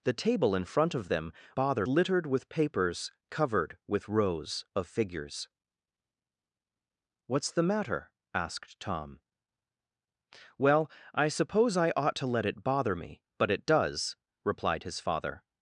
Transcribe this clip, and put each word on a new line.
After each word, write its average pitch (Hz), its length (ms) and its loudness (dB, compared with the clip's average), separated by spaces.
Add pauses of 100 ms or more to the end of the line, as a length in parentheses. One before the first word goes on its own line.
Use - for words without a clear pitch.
The 127 100 0
table 151 420 2
in 92 100 0
front 160 300 0
of 101 140 -6
them 80 220 0 (240)
bother 131 340 0
littered 175 380 0
with 131 240 -2
papers 104 600 -2 (200)
covered 110 480 -2 (100)
with 101 220 -2
rows 92 640 0
of 92 120 -2
figures. 85 600 -6 (1800)
"What's 135 240 -2
the 170 180 0
matter?" 123 420 -4 (220)
asked - 480 -6
Tom. 76 400 -6 (1400)
"Well, 147 340 6 (220)
I 147 160 2
suppose 196 480 2
I 170 180 2
ought 143 220 0
to 139 120 -4
let 117 180 0
it 104 180 -2
bother 127 320 0
me, 78 280 -12 (160)
but 107 100 2
it 98 160 -2
does," 90 500 0 (280)
replied 87 400 -2
his 85 160 -10
father. 76 440 -4 (180)